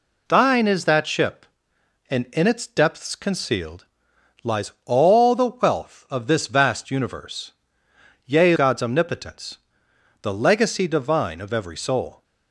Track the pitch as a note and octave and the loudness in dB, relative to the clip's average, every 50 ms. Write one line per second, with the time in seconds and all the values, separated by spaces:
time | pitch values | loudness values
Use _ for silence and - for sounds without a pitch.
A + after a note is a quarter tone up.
0 | _ _ _ _ _ _ D#3+ F#3+ B3 C4+ B3+ A#3+ A3+ G3+ G3 F3 C#3 - D#3 D3+ | _ _ _ _ _ _ 4 4 4 4 2 2 2 0 0 0 2 2 2 2
1 | D3+ - - - D3 G2 - _ _ _ _ _ _ _ _ _ _ _ _ _ | 2 -2 -2 0 0 -2 -2 _ _ _ _ _ _ _ _ _ _ _ _ _
2 | _ _ C#3 B2 B2 - - D#3+ E3+ A3 A#3 A#3 - - _ - D3 D#3+ - - | _ _ -4 -4 -4 -2 -2 0 0 0 0 -2 -8 -6 _ 2 2 2 0 -6
3 | - - - _ - G3+ F#3+ - - - A#2 F#2+ E2+ D#2 E2 E2 _ _ _ _ | -12 -12 -12 _ -6 -6 -6 -6 -4 -4 -4 -4 -4 -8 -12 -18 _ _ _ _
4 | _ _ _ _ _ _ _ _ _ A#2 A2 G#2 G2+ - _ _ _ - B2 B2+ | _ _ _ _ _ _ _ _ _ -4 -4 -4 -4 -8 _ _ _ 0 2 4
5 | D3+ F3 G#3 A#3 A#3+ A#3+ A#3+ G#3+ B3+ A#3+ B3 - - E3 A2+ - - - - - | 4 6 6 6 4 4 2 0 -2 -4 -2 0 0 0 0 0 -6 -12 -20 -20
6 | _ _ C#3 B2+ A2+ A2+ D#3+ D3+ - - G#2+ C#3 C#3 C3 A2 - - - C3+ C3+ | _ _ -8 -6 0 0 0 0 0 -2 2 2 2 2 0 -4 -6 -6 -4 -4
7 | B2+ G#2 F2+ D2+ - - - - - - _ _ _ _ _ _ _ _ _ _ | -4 -4 -6 -12 -14 -14 -14 -14 -14 -16 _ _ _ _ _ _ _ _ _ _
8 | _ - _ _ _ - C3+ D#3 F3+ F3+ E3+ D#3 C#3 C3+ B2 - B2+ A2+ B2 D3 | _ -20 _ _ _ -2 2 4 4 4 4 4 2 2 2 0 -4 -2 -2 -2
9 | C3 - B2+ - - E2+ - - - - - _ _ _ _ _ _ _ _ _ | -2 -2 -6 -10 -10 -18 -16 -16 -16 -16 -16 _ _ _ _ _ _ _ _ _
10 | _ _ _ _ - A2 G2 G2+ A#2+ E3 G#3 G#3+ A#3 - - - F#3+ E3 D#3+ D3+ | _ _ _ _ -8 -6 -6 0 2 2 4 4 2 -2 0 -4 -4 -2 -2 -2
11 | B2 C#3 D#3 D#3 A#2+ E2+ D#2+ E2 G2+ G2 A#2 A2+ G2 F2 D#2+ - - - C3 B2 | 0 0 0 0 0 -2 -6 -10 -8 -4 -4 -6 -4 -6 -12 -10 -4 -2 -2 -2
12 | E2+ D2+ - _ _ _ _ _ _ _ | -2 -6 -12 _ _ _ _ _ _ _